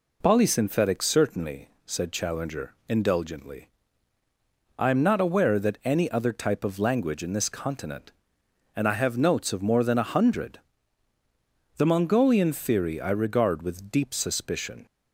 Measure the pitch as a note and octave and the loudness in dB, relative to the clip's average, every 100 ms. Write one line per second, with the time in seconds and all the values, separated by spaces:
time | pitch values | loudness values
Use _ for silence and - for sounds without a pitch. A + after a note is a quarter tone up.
0 | _ _ E3 A#3 G#3 - G#2 - G2+ F#2 | _ _ 4 4 4 2 0 2 0 0
1 | - D#3 D3+ F2+ D#2 C#2 - _ - - | 0 2 2 -2 -6 -8 -16 _ -10 -6
2 | F2 - F2 E2 E2 D2+ C2+ _ - A2+ | -6 -4 -4 -4 -6 -8 -10 _ -4 0
3 | G2+ F2 D#2+ D#2 C#2 C#2 - _ _ _ | 2 2 -2 -10 -14 -18 -18 _ _ _
4 | _ _ _ _ _ _ _ - B2 C3 | _ _ _ _ _ _ _ -2 0 2
5 | D#3+ G#3+ F#3 F#3+ D3 G#2 G#2 G2+ B2 D3+ | 2 2 2 2 2 2 0 -2 -2 0
6 | F3 A#2+ A#2 - G#2+ G2+ G#2 F#2+ G#2+ B2+ | 0 0 -2 -2 -4 -2 -4 0 0 0
7 | E2+ D2+ F2 G#2 - - C#3 C#3 D#2+ C#2 | -4 -6 -4 -4 -4 -6 -8 -8 -10 -12
8 | - _ _ _ _ _ _ - G#2+ G#2 | -14 _ _ _ _ _ _ -2 0 2
9 | C3 A#2+ D#3+ D3 - F#2+ G2+ A#2+ A#2+ A#2+ | -2 2 2 2 -2 -2 0 2 2 0
10 | - D#3 A#3 F#2 B1+ - _ _ _ _ | 0 4 4 2 -8 -12 _ _ _ _
11 | _ _ _ _ _ _ _ - D3+ E3+ | _ _ _ _ _ _ _ 0 2 2
12 | E3+ G#3+ C4+ A3+ E3+ C#3+ - G#2+ E2+ D#2+ | 2 4 4 4 2 -2 0 0 0 -4
13 | D#2+ G#2 A2 A#2+ A2 E2 F2 F2+ G2+ C#3+ | -2 -2 0 2 2 0 -4 -8 -4 -2
14 | C#3 - F2+ - - F2 - - - _ | -2 -6 -6 -6 -6 -8 -8 -12 -20 _
15 | _ | _